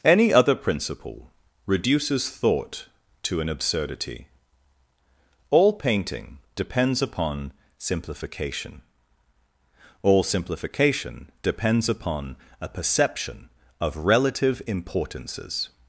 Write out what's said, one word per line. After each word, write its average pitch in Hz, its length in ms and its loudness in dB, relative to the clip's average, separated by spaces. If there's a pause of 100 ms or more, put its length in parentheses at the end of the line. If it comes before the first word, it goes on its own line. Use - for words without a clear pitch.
Any 202 300 6
other 127 220 6
principle 67 720 -6 (380)
reduces 123 600 0
thought - 600 0 (340)
to 87 180 -2
an 78 100 -2
absurdity. 76 760 -4 (1300)
All 190 220 6
painting 87 640 -4 (160)
depends 127 460 0
upon 73 500 -4 (260)
simplification. - 1000 -8 (1200)
All 98 220 6
simplification 87 1000 -2 (160)
depends 113 480 2
upon 73 480 -4 (240)
a 80 80 -8
perception - 800 -4 (320)
of 76 160 -2
relative 123 680 2
importances. 80 1040 -6 (180)